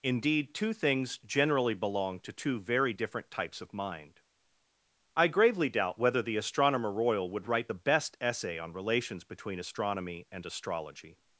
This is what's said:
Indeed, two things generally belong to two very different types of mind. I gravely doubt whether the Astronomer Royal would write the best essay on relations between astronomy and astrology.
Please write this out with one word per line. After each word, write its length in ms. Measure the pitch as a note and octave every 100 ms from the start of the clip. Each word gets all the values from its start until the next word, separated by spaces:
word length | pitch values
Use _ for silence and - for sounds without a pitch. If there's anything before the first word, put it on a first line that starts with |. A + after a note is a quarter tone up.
Indeed, 520 | C3+ B2 C#3 D3+ C#3+
two 180 | - A3
things 460 | A3 D3+ C3 B2+ -
generally 560 | G#2+ C#3 D3 C#3 B2
belong 440 | G2+ G#2 G2+ F#2+ F2+
to 100 | -
two 280 | - D3 A#2+
very 340 | G2 B2 C3+
different 400 | G#2+ A2 A2+ -
types 300 | - E2+ -
of 120 | F2+
mind. 480 | G2+ G2 D#2+ D2+ - _ _ _ _ _ _ _ _ _ -
I 100 | E3+
gravely 420 | F3+ A3+ G3+ C#3+
doubt 300 | G#2 F#2 G2
whether 240 | B2 B2
the 140 | A#2 G#2+
Astronomer 560 | - - C#3+ C3 A2
Royal 360 | G2+ A#2 G#2 F2+
would 180 | G2+ F#2+
write 220 | A#2 A#2
the 60 |
best 440 | F#2+ - D#3 - -
essay 380 | B2 A#2 A2 E2
on 160 | E2
relations 500 | F2+ G2+ A#2+ - F#2
between 360 | - F2+ G#2+ F#2
astronomy 680 | F2+ - G#2 G2 F2+ E2+ -
and 160 | F#2+ E2+
astrology. 720 | - G#2 E2+ D2+ C#2+ D#2+ E2+ _